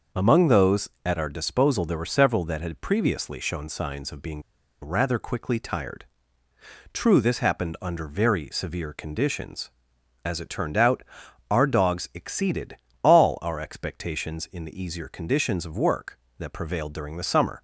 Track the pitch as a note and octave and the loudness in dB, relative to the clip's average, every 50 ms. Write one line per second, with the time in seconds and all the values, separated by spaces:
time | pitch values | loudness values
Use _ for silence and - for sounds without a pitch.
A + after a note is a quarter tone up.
0 | _ _ _ F#2+ F#2+ A2 C3+ E3+ F3+ D3 A#2+ G2+ F#2+ F#2+ G2 G#2 - - _ _ | _ _ _ 2 6 6 6 6 8 8 8 8 8 6 4 2 0 -8 _ _
1 | _ F2+ F2 E2 D#2 D2 D2 D#2 - - - B2 C3+ D3+ B2 A2 E2+ D#2+ E2+ D#2+ | _ -2 -2 -2 -2 -4 -6 -6 -8 -4 2 2 2 4 2 0 0 -2 -2 -4
2 | E2+ - - - C#3 B2 A#2+ G2 E2+ D#2+ D#2+ D2+ D#2+ E2 D#2 _ - - G3 A3+ | -4 -2 4 4 4 4 4 0 0 -2 -4 -4 -4 -6 -8 _ -4 -2 -2 0
3 | G3 B2+ D2+ - - - D2 B1+ - - F2+ D2+ D2 D2+ - - F2 C#2+ C#2 C#2+ | 2 0 -2 -2 -6 -10 -10 -8 -6 -6 -6 -6 -6 -8 -6 -6 -4 -4 -4 -6
4 | C#2 - D#2 D2 - D#2+ D#2 D2 - _ _ _ _ _ _ _ - D2 E2+ G2+ | -8 -10 -12 -10 -8 -8 -8 -8 -10 _ _ _ _ _ _ _ -10 -4 0 0
5 | C3 B2+ B2+ A2 - - - A#2 - - B2 A#2 - - - E2 C#2 B1 - - | 0 0 0 -4 -2 -4 -6 -6 -2 -2 -4 -4 -2 -6 -6 -6 -6 -8 -12 -14
6 | - _ _ _ _ _ _ _ _ _ _ _ - - - - - - _ - | -16 _ _ _ _ _ _ _ _ _ _ _ -20 -20 -20 -20 -20 -14 _ 0
7 | - A#3 G#3 C#3 F#2+ A#2 B2 - B2+ G2+ E2 - F2+ E2+ D#2+ - - F2+ E2+ D#2+ | 4 6 6 6 6 4 0 2 0 0 0 0 -4 -6 -6 -6 -6 -6 -4 -4
8 | D#2+ D2 D2 F#2 A2 A#2+ G#2+ E2+ D2 - - - - E2+ D2+ F2 D#2+ D2+ D2 - | -6 -6 -2 0 2 2 2 0 -2 -6 -8 -6 -6 -4 -4 -4 -6 -6 -8 -10
9 | - D#2 D2+ - C3 C#3+ - - D2 G1+ - - - - _ _ _ _ _ _ | -10 -8 -2 -2 -2 -2 -2 -6 -8 -10 -10 -12 -12 -12 _ _ _ _ _ _
10 | _ _ _ _ _ F2 F2 - E2+ - - - F2 D2+ D2+ G#2 A#2 B2 C3 - | _ _ _ _ _ -6 -4 -4 -6 -8 -4 -4 -4 0 2 4 4 4 2 0
11 | - _ - - - - _ _ _ _ G#2 A2+ C#3+ C#3+ A#2+ A2 F#2+ F2+ F2+ F2 | -6 _ -20 -20 -20 -20 _ _ _ _ 2 2 2 4 4 4 4 4 2 -2
12 | - - _ F2 _ - - - G3 G3 D3 - - - - _ _ _ _ _ | -6 -10 _ -14 _ -10 -6 -2 -2 -2 -2 -4 -6 -8 -14 _ _ _ _ _
13 | - C#3 E3+ E3+ C3 E2+ B1+ - - E2+ D#2+ D2+ D#2 - - - - D#2+ - _ | 6 8 8 8 8 6 2 -2 -4 -4 -4 -4 -6 -8 -10 -8 -8 -8 -8 _
14 | - F2 D#2+ - - D#2+ D#2+ E2 - - - F2 E2 D#2 - F#2 F#2 E2+ D#2+ E2+ | -6 -6 -4 -4 -6 -6 -6 -8 -8 -8 -8 -8 -8 -8 -6 -8 -8 -6 -6 -8
15 | D#2 - - - E2 E2+ C3 D3+ - - G#2 F2 D#2+ E2+ D2+ G2 C#3+ F3 G#2+ - | -8 -10 -8 -8 -2 0 0 0 0 0 -2 -2 -2 -4 -4 0 0 0 0 -2
16 | - - - _ _ _ _ - E2+ D2 - - F2 D#2 F2+ D#2+ D2+ D2+ D2+ E2 | -4 -14 -20 _ _ _ _ -12 -12 -10 -6 -8 -4 -4 -2 -4 -4 -4 -6 -8
17 | D2 D2 D#2 F2 F2 - - D#3 C3 - - - | -8 -6 -8 -6 -6 0 0 0 0 0 -2 -10